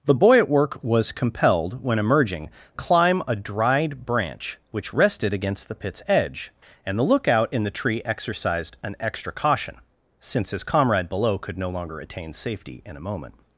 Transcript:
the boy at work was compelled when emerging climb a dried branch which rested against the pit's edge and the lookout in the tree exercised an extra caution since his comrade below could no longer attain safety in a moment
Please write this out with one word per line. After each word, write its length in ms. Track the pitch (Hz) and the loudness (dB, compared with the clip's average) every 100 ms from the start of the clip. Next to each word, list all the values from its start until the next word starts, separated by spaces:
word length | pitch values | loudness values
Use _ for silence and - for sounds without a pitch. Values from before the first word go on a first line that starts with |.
the 100 | - | 4
boy 240 | 139 202 254 | 6 8 8
at 100 | 180 | 6
work 340 | 143 147 - | 2 2 -2
was 280 | 123 117 110 | 2 2 2
compelled 720 | - 120 - 135 87 85 123 | 0 -2 2 4 4 0 -6
when 160 | 123 110 | -2 0
emerging 500 | 104 151 110 85 76 - - | 4 4 2 -2 -10 -16 -18
climb 500 | - - 170 175 185 - | -14 2 4 4 2 -2
a 80 | 107 | -4
dried 720 | 101 101 113 135 160 139 - | -4 0 2 2 0 -6 -2
branch 520 | 120 87 53 - - _ | -2 -2 -6 -12 -14 _
which 220 | 107 - | -8 -4
rested 400 | 120 202 - 104 | 2 2 2 -2
against 340 | 98 98 95 - | 0 -2 -4 -8
the 60 | |
pit's 280 | 110 101 - - | -8 -8 -8 0
edge 440 | 190 82 65 - _ - _ - | 0 0 -8 -14 _ -20 _ -4
and 120 | 101 | -2
the 60 | |
lookout 480 | 151 277 - 113 117 | 2 2 4 2 2
in 120 | 123 | 0
the 60 | 104 | -2
tree 320 | - 120 110 - | -2 -2 -2 -4
exercised 720 | 110 - - 98 85 82 - | -6 -6 -4 -2 -2 -4 -8
an 140 | 107 101 | -10 -6
extra 320 | 113 - 90 | -6 -6 -12
caution 460 | - 151 135 - - _ _ _ _ | -2 0 0 -2 -14 _ _ _ _
since 320 | - 123 101 | -4 -2 -2
his 120 | 95 | -6
comrade 460 | - 156 131 101 87 | 0 2 4 2 0
below 280 | 95 113 98 | 0 0 0
could 200 | - 90 | -4 -6
no 100 | 92 | -4
longer 320 | 90 82 78 | -4 -8 -10
attain 320 | 71 - 82 | -10 -10 -10
safety 480 | 76 123 107 - 62 - | -8 -8 -8 -10 -16 -14
in 100 | 71 | -10
a 80 | |
moment 300 | 87 98 60 - _ | -6 -6 -8 -16 _